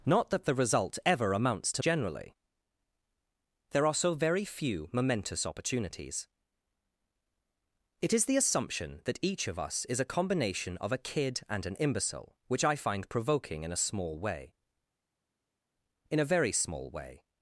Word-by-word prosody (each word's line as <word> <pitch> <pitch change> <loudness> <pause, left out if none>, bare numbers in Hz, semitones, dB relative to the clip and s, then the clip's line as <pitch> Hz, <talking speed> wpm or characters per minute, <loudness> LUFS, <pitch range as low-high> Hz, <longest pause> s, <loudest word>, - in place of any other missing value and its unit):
Not 235 - +4
that 195 - 0
the 150 - +2
result 130 -4 +2
ever 95 - +4
amounts 120 +5 +2
to 130 - -2
generally. 165 -1 -1 1.3
There 145 +2 +3
are 155 - +4
so 175 +3 +3
very 165 +6 +2
few 110 - -4
momentous 125 -4 0
opportunities. - - -4 1.7
It 170 - +1
is 230 -1 +6
the 270 - +2
assumption 75 - +2
that 125 - -2
each 185 +2 0
of - - -6
us - - -2
is 125 +1 -1
a 135 - -1
combination 160 - 0
of 100 +6 -5
a 130 0 -1
kid 130 -5 -2
and 100 -3 -4
an 95 - -6
imbecile 130 -11 -1
which 125 +5 +1
I 150 -1 +5
find 100 -8 -3
provoking 120 - -1
in 85 - -6
a 85 - +3
small 85 -7 -4
way; - - -6 1.6
in 155 - +2
a 150 - +2
very 180 -2 +4
small - - 0
way. - - -12
130 Hz, 155 wpm, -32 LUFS, 100-160 Hz, 1.7 s, is